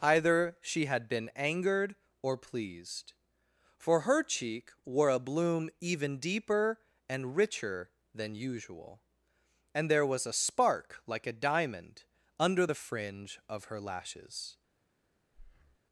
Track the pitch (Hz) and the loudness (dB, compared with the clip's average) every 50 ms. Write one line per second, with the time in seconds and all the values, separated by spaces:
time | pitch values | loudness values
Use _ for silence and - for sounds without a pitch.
0 | - 151 156 165 156 170 170 170 175 170 170 _ - - - 165 151 139 135 120 | 6 6 6 6 6 6 4 4 4 0 -4 _ -10 -4 -2 0 0 2 0 -2
1 | 117 110 123 113 110 113 - 131 139 147 165 180 180 196 196 196 196 202 202 _ | 0 -2 -2 -2 -2 -6 -6 -4 -2 -2 -2 0 0 0 2 0 -2 -4 -6 _
2 | _ _ _ _ - 131 131 123 - - - 120 110 95 87 85 90 - - - | _ _ _ _ -2 -2 -2 -4 -6 -8 -6 -4 -4 -4 -8 -12 -14 -12 -12 -14
3 | - - _ _ _ _ _ _ _ _ _ _ _ _ _ _ - 165 165 160 | -14 -16 _ _ _ _ _ _ _ _ _ _ _ _ _ _ 2 2 2 4
4 | 147 208 277 320 302 - - - 127 117 110 120 _ - - _ _ 139 127 143 | 4 4 2 2 2 0 -4 -4 -4 -4 -6 -6 _ -14 -20 _ _ -2 2 4
5 | 147 139 131 127 127 127 143 160 170 170 165 165 160 160 _ _ 175 175 175 147 | 4 4 4 2 0 -2 0 0 2 2 0 0 -4 -6 _ _ -4 -4 -2 -2
6 | 143 143 139 131 127 170 190 220 - - 208 208 214 220 220 _ _ _ _ _ | -2 -4 -4 -4 -4 -2 -4 -4 -2 0 0 2 2 0 -2 _ _ _ _ _
7 | _ - 131 135 131 127 135 180 214 208 - - - 104 95 90 90 _ _ _ | _ -6 -6 -4 -4 -2 2 2 2 2 0 -8 -6 -6 -6 -6 -10 _ _ _
8 | _ _ - 110 107 107 107 104 123 131 123 113 - - 92 80 82 82 95 113 | _ _ -8 -8 -6 -6 -6 -6 -6 -4 -6 -6 -8 -12 -16 -16 -16 -18 -20 -20
9 | _ _ _ _ _ _ _ _ _ _ _ _ _ _ _ 147 160 156 151 151 | _ _ _ _ _ _ _ _ _ _ _ _ _ _ _ -2 2 4 4 4
10 | 147 139 131 123 - 117 107 - - - - - 254 220 135 82 - _ - - | 4 2 0 -2 -2 -4 -2 -2 -2 0 2 4 4 4 4 2 -4 _ -20 -18
11 | _ - 113 113 - 123 113 113 123 143 151 165 165 135 104 87 85 - - - | _ -6 -6 -4 -4 -6 -6 0 0 2 2 2 0 0 -4 -8 -12 -16 -20 -20
12 | - _ _ _ _ _ _ - 156 180 190 180 180 165 147 - - - 123 113 | -20 _ _ _ _ _ _ 2 2 4 4 4 4 2 2 -4 -4 -6 -4 -4
13 | 104 101 98 98 101 98 - - _ - 110 104 - - 110 107 101 101 92 90 | -4 -4 -6 -10 -12 -14 -14 -18 _ -10 -10 -10 -8 -10 -10 -8 -6 -6 -6 -8
14 | - - - - - - - - - - - _ _ _ _ _ _ _ _ _ | -8 -10 -14 -14 -16 -14 -12 -12 -12 -12 -16 _ _ _ _ _ _ _ _ _
15 | _ _ _ _ _ _ _ - - - - _ _ _ _ _ _ _ | _ _ _ _ _ _ _ -20 -20 -20 -20 _ _ _ _ _ _ _